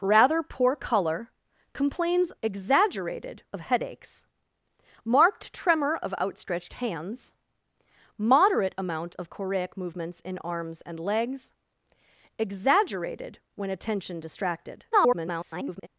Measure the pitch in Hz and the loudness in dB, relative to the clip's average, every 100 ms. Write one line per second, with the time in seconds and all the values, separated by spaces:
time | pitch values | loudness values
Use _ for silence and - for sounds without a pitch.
0 | 196 214 262 320 320 - 247 285 - 220 | 6 6 8 4 -2 2 2 2 0 2
1 | 165 165 233 _ _ _ _ - 285 - | 2 -2 -6 _ _ _ _ -2 0 2
2 | 339 359 359 - 220 196 190 277 403 220 | 2 2 2 -2 -4 -4 2 4 4 0
3 | 170 139 - 156 _ 180 160 240 131 - | -6 -6 -10 -12 _ -12 -2 0 0 -8
4 | - - - _ _ _ _ _ _ _ | -14 -16 -18 _ _ _ _ _ _ _
5 | 226 254 349 - - - 370 311 285 320 | 2 6 6 2 -14 -4 0 2 2 -2
6 | 190 185 196 - - 180 - - 240 165 | -4 -4 -4 -6 -6 -6 -6 -6 -6 -4
7 | 175 247 - _ _ _ _ _ _ _ | -6 -8 -10 _ _ _ _ _ _ _
8 | _ - 220 269 403 302 190 - 185 160 | _ -4 4 6 6 4 0 -2 -4 -4
9 | 170 - - - 190 190 180 - 180 170 | -6 -8 -12 -8 -2 -2 -4 -6 -6 -4
10 | 170 175 - 185 175 170 165 165 - 170 | -6 -8 -8 -8 -6 -6 -6 -10 -10 -6
11 | 170 220 240 269 - _ _ _ _ _ | -2 -2 -2 -6 -12 _ _ _ _ _
12 | _ _ _ - 220 190 214 339 370 196 | _ _ _ -6 -4 0 4 4 2 -2
13 | 170 - - - _ - 196 190 - 208 | -6 -6 -10 -14 _ -8 -6 -4 -2 -4
14 | - 170 156 - 185 165 - - - 453 | -4 -8 -8 -4 -4 -4 -8 -16 0 4
15 | 165 175 165 170 - 170 180 170 - | 4 2 -2 -6 -6 -8 -8 -8 -14